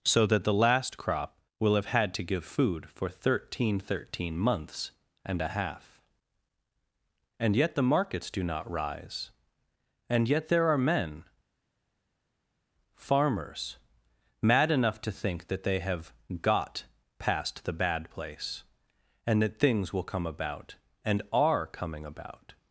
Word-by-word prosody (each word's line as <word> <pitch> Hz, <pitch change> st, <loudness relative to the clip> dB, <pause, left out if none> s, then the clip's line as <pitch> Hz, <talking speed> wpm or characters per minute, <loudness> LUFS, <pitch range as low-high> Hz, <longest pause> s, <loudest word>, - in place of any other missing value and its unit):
So 115 Hz, -1 st, +7 dB
that 105 Hz, -4 st, +4 dB
the 105 Hz, -, +3 dB
last 120 Hz, +5 st, +4 dB
crop -, -, -3 dB, 0.2 s
will 105 Hz, -1 st, +4 dB
have 100 Hz, -1 st, +1 dB
had 110 Hz, -6 st, +2 dB
to -, -, -2 dB
give 90 Hz, -1 st, -2 dB
food 90 Hz, -, 0 dB
for -, -, -4 dB
thirteen 105 Hz, -5 st, 0 dB
thirteen 90 Hz, -3 st, -5 dB
months 90 Hz, -4 st, -1 dB, 0.3 s
and 95 Hz, -2 st, -3 dB
a 80 Hz, -, -1 dB
half. 95 Hz, -4 st, -6 dB, 1.4 s
And 110 Hz, -3 st, +3 dB
yet 150 Hz, +7 st, +3 dB
the 140 Hz, -, +3 dB
markets 155 Hz, +10 st, +1 dB
do 95 Hz, -, -3 dB
not 80 Hz, -3 st, -4 dB
rise! 75 Hz, -1 st, -5 dB, 0.8 s
And 120 Hz, -1 st, +3 dB
yet 155 Hz, +4 st, +1 dB
there 170 Hz, -1 st, +5 dB
are 155 Hz, -, +5 dB
men, 95 Hz, -, +1 dB, 1.7 s
farmers, 140 Hz, -, 0 dB, 0.6 s
mad 125 Hz, +8 st, +6 dB
enough 115 Hz, -7 st, +2 dB
to 110 Hz, -, -2 dB
think 90 Hz, -4 st, -5 dB
that 95 Hz, 0 st, -4 dB
they 95 Hz, -1 st, +1 dB
have 85 Hz, -7 st, -4 dB, 0.3 s
"got -, -, +1 dB, 0.3 s
past -, -, -2 dB
the -, -, -2 dB
bad -, -, -1 dB
place," -, -, -7 dB, 0.6 s
and 110 Hz, -2 st, +4 dB
that 110 Hz, 0 st, -1 dB
things 110 Hz, -10 st, +3 dB
will 95 Hz, -2 st, -2 dB
come 90 Hz, -2 st, -4 dB
about, 80 Hz, -, -6 dB, 0.3 s
and 105 Hz, -1 st, +1 dB
are -, -, +4 dB
coming 80 Hz, -4 st, -8 dB
about! 75 Hz, 0 st, -13 dB
105 Hz, 140 wpm, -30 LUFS, 90-120 Hz, 1.7 s, So